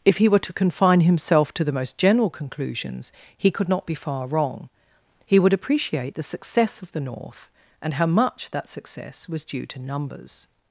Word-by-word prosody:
If 195 -1 +6
he 220 +2 +6
were 205 -1 +6
to 185 - -7
confine 185 -1 +4
himself 165 -3 +4
to 165 - 0
the 150 - -1
most 130 -2 -5
general 210 +3 +5
conclusions 65 - -6 0.3
he 195 - +4
could 195 -1 -3
not 190 0 0
be 165 - -4
far 140 -4 -6
wrong. 150 -1 -2 0.6
He 195 - +6
would 190 +1 +5
appreciate 185 - -1
the 155 - -5
success 225 +9 -1
of 185 - -14
the 160 - -5
North 125 -6 -10 0.3
and 155 -2 -4
how 170 - +2
much 215 +10 +1
that - - -5
success - - -10
was 160 -2 -6
due 135 -4 -7
to 135 - -10
numbers. 140 +2 -8
165 Hz, 190 wpm, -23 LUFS, 140-195 Hz, 0.6 s, If